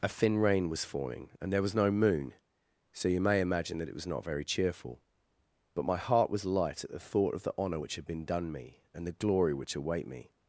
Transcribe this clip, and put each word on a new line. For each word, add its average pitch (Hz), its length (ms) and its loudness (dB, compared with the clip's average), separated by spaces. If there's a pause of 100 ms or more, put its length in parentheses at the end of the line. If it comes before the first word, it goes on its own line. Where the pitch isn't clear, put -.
A 98 60 0
thin 107 300 2
rain 98 300 4
was 80 140 -4
falling 65 560 -6
and 95 140 -2
there 98 80 4
was 98 140 -2
no 101 160 4
moon, 98 420 2 (580)
so - 160 -4
you 90 140 2
may 101 180 4
imagine 87 380 -2
that 82 100 -4
it 50 60 -12
was 80 140 -10
not 78 160 -4
very 76 200 -4
cheerful. 82 600 -2 (720)
But 76 100 -2
my 90 120 2
heart 117 320 4
was 104 140 -2
light 92 400 0
at - 60 -10
the - 100 -10
thought - 360 2
of 90 80 -8
the - 140 -2
honour 90 220 -2
which 71 180 -6
had 76 100 -12
been 82 180 -6
done 87 280 -2
me 64 300 -12 (120)
and 85 120 -8
the 85 60 -4
glory 92 420 2
which 67 220 -6
await 80 320 -4
me. 62 240 -16 (160)